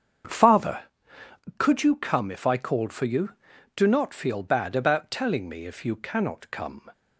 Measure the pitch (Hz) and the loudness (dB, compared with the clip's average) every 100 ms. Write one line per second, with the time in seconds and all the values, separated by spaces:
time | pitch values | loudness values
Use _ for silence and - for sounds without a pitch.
0 | _ _ - - 226 214 82 - - _ | _ _ -12 4 6 6 2 -8 -14 _
1 | _ - - - - _ - 294 294 294 | _ -20 -20 -20 -20 _ 0 4 2 0
2 | - 139 98 92 127 127 - 127 110 - | -2 -2 -2 -2 0 0 -2 -2 -4 -4
3 | 123 127 202 _ _ - _ - 202 262 | -2 -2 -4 _ _ -20 _ 2 4 4
4 | 277 - 135 104 92 127 90 127 127 151 | 0 -4 -4 -4 0 0 0 0 2 2
5 | - - 262 143 87 82 85 - 117 110 | -2 -4 -2 -2 -4 -10 -12 -6 -4 -4
6 | - 226 170 82 - - 78 69 - _ | -4 -2 -2 -4 -12 -10 -10 -10 -20 _
7 | _ | _